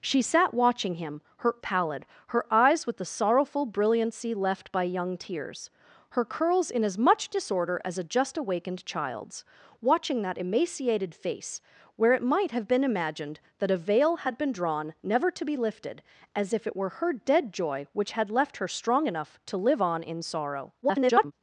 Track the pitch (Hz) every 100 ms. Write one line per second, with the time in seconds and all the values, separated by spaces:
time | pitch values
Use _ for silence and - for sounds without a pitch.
0 | - 269 233 320 359 233 240 240 190 165
1 | 160 151 _ _ 240 240 - 185 165 139
2 | - - - 233 - 220 262 320 - -
3 | 180 - 214 247 277 285 277 196 214 233
4 | 226 - 233 214 190 190 - 190 180 180
5 | 180 180 - 170 131 - - _ _ -
6 | _ - 226 - 330 370 349 240 214 185
7 | 269 427 - 392 - 185 170 175 190 175
8 | 165 247 269 330 214 175 185 180 - 175
9 | 139 113 104 - _ - - _ 233 330
10 | - 254 190 - 180 214 339 - 254 214
11 | 185 - 180 147 - - _ _ - -
12 | 226 254 247 330 381 233 202 254 269 196
13 | 160 156 147 156 _ _ 196 185 165 214
14 | 302 330 262 233 294 196 175 151 151 -
15 | 190 240 349 - 294 285 220 - 143 -
16 | _ - _ 202 196 226 - 190 190 -
17 | 339 262 - 311 254 185 160 139 143 202
18 | 196 226 208 226 285 - 185 - - 262
19 | 302 165 151 - - 196 214 294 180 165
20 | 165 165 165 165 147 139 - _ 269 285
21 | 254 220 147 _